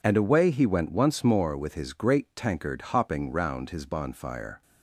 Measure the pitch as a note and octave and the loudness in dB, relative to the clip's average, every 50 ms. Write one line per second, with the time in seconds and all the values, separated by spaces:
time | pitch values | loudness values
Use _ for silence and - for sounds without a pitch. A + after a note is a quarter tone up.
0 | - G#2 G2+ G#2+ G#2 G2 C#3+ D#3+ F3+ F3+ C#3 B2+ C#3 G#2 F#2 F2 E2 - E2 G2+ | 2 4 4 4 4 4 4 4 4 2 4 2 2 4 4 0 0 0 0 2
1 | C3 D3+ C#3+ - - A#2+ A2 G2+ F2 D#2 D2 C#2 D2 D2+ - E2 C#2+ B1+ C2+ - | 2 2 2 2 4 4 4 4 2 0 -2 -4 -6 -6 -6 -6 -8 -8 -8 -2
2 | G#2+ A#2 C#3 C#3+ - _ _ - - A2+ F2+ D2+ - D2 C2+ - - - - B2 | 2 2 2 2 0 _ _ -6 -4 -4 -2 -2 -4 -6 -6 -6 -8 -2 0 0
3 | - - D#2+ C#2+ C#2+ C2+ C2+ E2+ F2 D#2 C2+ B1+ C2+ - F2+ E2 C#2 C2 E2 D#2 | 0 0 -2 -4 -4 -2 -2 -2 -2 -2 -4 -6 -8 -8 -8 -10 -8 -6 -6 -6
4 | C#2+ C2 B1+ - - C2 B1 A#1+ G#1+ G#1+ - - _ _ _ _ | -6 -6 -8 -10 -10 -10 -8 -8 -10 -12 -14 -16 _ _ _ _